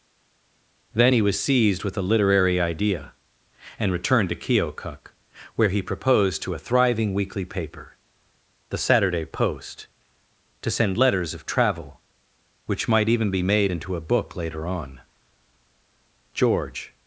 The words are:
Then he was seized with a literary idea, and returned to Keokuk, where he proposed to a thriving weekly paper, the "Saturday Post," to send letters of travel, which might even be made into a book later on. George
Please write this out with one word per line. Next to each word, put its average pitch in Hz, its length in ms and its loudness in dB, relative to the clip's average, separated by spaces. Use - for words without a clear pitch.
Then 123 200 4
he 120 100 4
was 101 180 2
seized 110 440 2
with 95 120 -4
a 95 60 -2
literary 98 580 4
idea, 85 520 -2
and 101 140 0
returned 98 380 0
to - 60 -2
Keokuk, 82 800 -4
where 110 160 2
he 95 140 0
proposed 101 580 0
to 92 120 -6
a 78 40 -6
thriving 117 560 0
weekly 98 320 -2
paper, 78 500 -8
the 98 80 -4
"Saturday 95 460 2
Post," - 600 -4
to - 100 -4
send 98 260 -2
letters 98 340 2
of 82 140 -12
travel, 85 540 -2
which - 220 -4
might 110 200 4
even 113 220 2
be 92 140 0
made 101 280 2
into 87 260 -4
a 80 60 -6
book 101 320 -2
later 80 320 -6
on. 73 360 -6
George 87 600 0